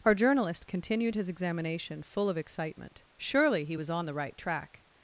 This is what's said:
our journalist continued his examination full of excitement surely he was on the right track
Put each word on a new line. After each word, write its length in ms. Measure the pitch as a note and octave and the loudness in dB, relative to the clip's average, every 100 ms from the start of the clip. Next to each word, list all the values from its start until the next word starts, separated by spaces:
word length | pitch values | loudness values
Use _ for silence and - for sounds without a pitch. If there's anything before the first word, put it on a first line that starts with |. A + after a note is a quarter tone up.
our 120 | A3 | 4
journalist 500 | G3+ A#3+ C#4 F#3 E3+ | 6 6 6 2 -2
continued 480 | - F3+ - A3+ A#3 | -4 -6 0 0 2
his 160 | G#3+ F#3 | 0 -4
examination 720 | E3+ F3+ E3+ D#3+ E3 - D3+ | -2 -2 -2 -2 -4 -6 -10
full 260 | D3+ - G3+ | -6 0 0
of 100 | D#3+ | 0
excitement 640 | - - D#3+ - A#2+ - _ _ | -4 -6 -6 -8 -16 -16 _ _
surely 480 | - C#4 D4+ F#3+ | 0 4 4 2
he 120 | D3 D#3+ | -2 -4
was 140 | D3+ | -4
on 160 | E3+ E3 | -4 -4
the 80 | |
right 220 | D3 C#3+ - | -6 -6 -6
track 460 | F3+ D#3+ - - _ _ | -6 -6 -8 -20 _ _